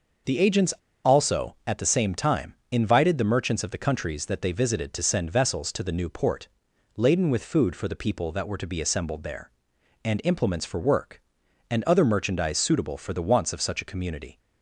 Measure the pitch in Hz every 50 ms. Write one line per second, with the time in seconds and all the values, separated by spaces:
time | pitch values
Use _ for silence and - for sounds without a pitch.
0 | _ _ _ _ _ - 135 120 185 214 185 202 190 - - _ _ _ _ _
1 | _ 131 131 147 - - 101 73 60 57 - _ _ - 104 - 95 - - 131
2 | 110 98 90 - - - 131 76 - 85 - _ _ _ 127 120 113 98 117 127
3 | 156 180 170 131 110 101 117 127 - - 117 101 - 92 - - - 143 135 -
4 | - 85 78 76 - - 101 - - 92 87 95 131 120 113 82 73 71 - -
5 | 110 - - 101 85 80 85 127 135 - - 80 - - - - 98 92 82 87
6 | 90 80 _ - - 120 69 - - _ _ _ _ _ _ _ _ _ _ -
7 | 110 131 165 180 185 156 127 110 - - - 160 120 90 - - - 87 - _
8 | - 110 95 - 90 80 80 95 87 78 101 92 - 85 92 80 76 - - 98
9 | 87 78 80 80 80 80 67 - - _ _ _ _ _ _ _ _ _ _ _
10 | _ 113 107 101 - 170 180 - 127 101 87 80 - - - 90 85 135 135 80
11 | - _ - - _ _ _ _ _ _ _ _ _ _ 117 113 107 160 175 190
12 | 165 117 107 98 - - 95 85 85 78 78 - - - 165 - 82 76 71 -
13 | - - 90 87 82 90 120 117 85 - - - - - 90 - - - - 92
14 | 90 87 78 73 67 64 - _ _ _ _ _